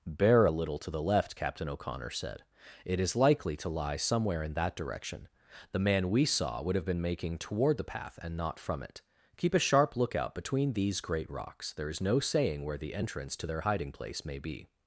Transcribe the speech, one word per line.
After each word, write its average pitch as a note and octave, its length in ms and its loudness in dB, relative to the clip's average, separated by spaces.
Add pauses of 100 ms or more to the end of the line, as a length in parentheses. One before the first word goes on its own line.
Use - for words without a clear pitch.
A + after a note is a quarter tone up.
"Bear G#2 400 6
a F2 80 6
little D#2+ 280 -2
to - 120 -8
the D2+ 120 -2
left," G2 320 2
Captain D2+ 340 -4
O'Connor B1+ 420 -8
said; - 320 -8 (420)
"it F2+ 160 0
is F#2 160 2
likely B2+ 400 4
to - 120 -6
lie D2 280 -2
somewhere G#2 460 0
in D#2 100 -4
that E2 240 -2
direction. - 500 -8 (460)
The F#2+ 80 0
man G2 280 4
we B2 160 4
saw C2 380 -2
would F#2 140 0
have F2 80 0
been F2 160 0
making F2 380 -2
toward B2+ 380 0
the - 60 -6
path - 400 -10
and E2 140 -4
not E2 240 -2
from D2+ 200 -4
it. - 200 -12 (340)
Keep - 200 0
a F3 40 6
sharp C#3+ 380 4
lookout E2 380 0
between C#3 360 0
these G2+ 300 0
great D#2+ 280 -2
rocks; - 440 -10
there D2+ 160 -4
is D2+ 100 -6
no G#2+ 220 4
saying F2+ 420 0
where D2 140 -4
the D2+ 180 -6
entrance F2+ 400 -4
to - 120 -6
their D#2+ 160 -2
hiding F2 300 0
place - 320 -10
may C#2 140 -6
be." C#2 300 -8 (180)